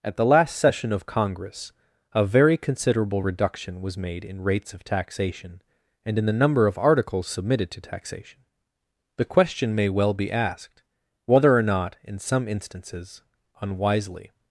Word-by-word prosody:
At 105 -3 -7
the 115 - +2
last 150 +4 +5
session 120 - +2
of 100 -3 -3
Congress 100 -5 -5 0.4
a 105 -1 +3
very 145 +10 +6
considerable 110 -9 -1
reduction 95 -1 -4
was 95 0 -7
made 90 0 -8
in 95 -1 -13
rates 100 +1 -2
of 100 -1 -18
taxation 95 -2 -6 0.4
and 110 0 -4
in 110 - +1
the 110 +1 0
number 135 -6 +4
of 100 - -2
articles 95 - +2
submitted 95 +1 -2
to - - -13
taxation; - - -13 0.8
the - - 0
question 155 -10 +2
may 105 -2 +1
well 100 +1 +1
be 100 0 -5
asked, 110 -5 -4 0.4
whether 130 +1 +7
or 115 - +3
not, 95 -4 -2
in 100 -1 -12
some 130 +3 -2
instances, 95 -3 -11 0.4
unwisely. 100 -1 -3
100 Hz, 155 wpm, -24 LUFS, 95-115 Hz, 0.8 s, whether